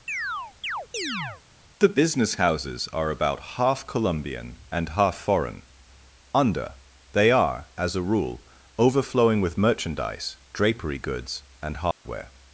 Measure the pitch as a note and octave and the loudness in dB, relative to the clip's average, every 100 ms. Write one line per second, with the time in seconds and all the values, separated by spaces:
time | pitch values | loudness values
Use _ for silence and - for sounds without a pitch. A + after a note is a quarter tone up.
0 | - - - - A#5+ - - - - G#4+ | -6 -6 -4 -6 -10 -12 -8 -8 -8 -8
1 | D#4+ G#3+ C#3 G2+ _ _ - _ G3+ E3+ | -6 -6 -8 -12 _ _ -20 _ 4 4
2 | D#3+ C#3 A2 - F2+ D#2 C#2 B1+ - D#2+ | 0 2 0 2 2 2 -4 -8 -6 -2
3 | D#2 D2+ D2+ C2+ - - B2+ C3 - A#2+ | -2 0 -2 -2 -8 -2 0 0 -4 -2
4 | G#2+ D#2 C#2+ B1 A#1+ A#1+ - E2 E2 F2 | 0 0 -4 -10 -12 -16 -8 -6 -4 2
5 | G2+ - - F#2+ B1+ G1+ - - - - | 2 2 0 2 0 -6 -18 -20 -20 -20
6 | - _ _ C3 C3 D2+ B1+ - _ _ | -20 _ _ 2 2 0 -4 -12 _ _
7 | _ G#2 A2 B2 D#2+ B1 - - F2 F#2 | _ 4 6 6 4 -2 -10 -4 -2 -2
8 | F2+ G#2+ C2+ A#1+ - - - - C3 C3+ | 0 0 0 -6 -14 -20 -12 2 4 4
9 | B2+ B2 A#2 G#2+ F#2 D#2+ G#2+ A2+ - C#2 | 0 4 4 4 2 2 2 2 -2 -4
10 | A1 G#1 - - _ - G#2 A#2 D#2+ C#2 | -6 -6 -10 -12 _ 2 2 2 -4 -6
11 | C#2+ B1+ B1+ - - _ D2+ D#2 E2+ - | -4 -6 -8 -12 -14 _ -10 -2 -2 -2
12 | - A1 - - - | -8 -10 -12 -20 -20